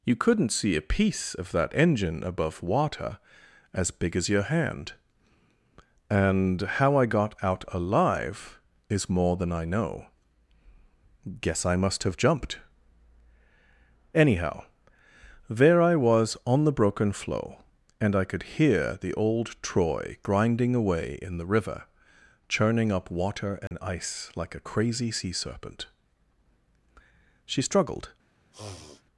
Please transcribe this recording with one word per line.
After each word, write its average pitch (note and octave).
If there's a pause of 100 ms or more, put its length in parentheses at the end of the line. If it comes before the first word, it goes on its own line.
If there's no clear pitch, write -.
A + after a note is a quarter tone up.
"You B2
couldn't G#3+
see F#2+
a D2+
piece -
of F2+
that E2
engine A2
above F2
water B2 (540)
as F#2
big -
as F2+
your G2+
hand, C#3+ (1160)
and F#2+
how C3+
I C3
got G#2+
out F#2 (100)
alive F#2 (300)
is G2+
more F2+
than F2
I E2+
know. E2 (1300)
Guess -
I F2+
must F#2+
have F2+
jumped. C3+ (1500)
Anyhow, G#2+ (840)
there D3
I E3+
was A2+ (120)
on C#3
the D3
broken G#2
floe, - (380)
and G#2
I F#2+
could -
hear F#2
the F#2
old A2
Troy D2
grinding A#2
away F2+
in F2+
the E2+
river, G2 (680)
churning A2
up F#2+
water G2
and F2
ice -
like E2
a -
crazy A#2
sea F2+
serpent. - (1600)
She -
struggled - (1040)